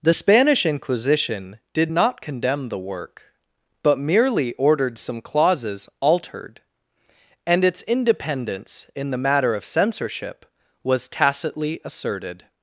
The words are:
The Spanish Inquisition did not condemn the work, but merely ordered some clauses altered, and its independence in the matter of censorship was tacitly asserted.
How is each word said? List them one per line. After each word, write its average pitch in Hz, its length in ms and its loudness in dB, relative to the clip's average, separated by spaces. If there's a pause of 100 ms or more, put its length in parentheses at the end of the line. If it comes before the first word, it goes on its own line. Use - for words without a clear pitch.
The 165 120 6
Spanish - 520 4
Inquisition 123 920 -2 (140)
did 160 180 0
not 175 340 0
condemn 131 480 -4
the 104 120 -4
work, 92 460 -10 (580)
but 147 120 4
merely 160 580 0
ordered 135 440 2
some 117 240 -4
clauses 139 680 0 (120)
altered, 139 640 -2 (840)
and 180 180 2
its 185 180 0
independence 151 1120 -2
in 139 160 -4
the 127 60 -2
matter 131 360 2
of 101 100 -6
censorship 143 840 -4 (360)
was 127 260 0
tacitly 151 760 -2
asserted. 92 600 -6 (180)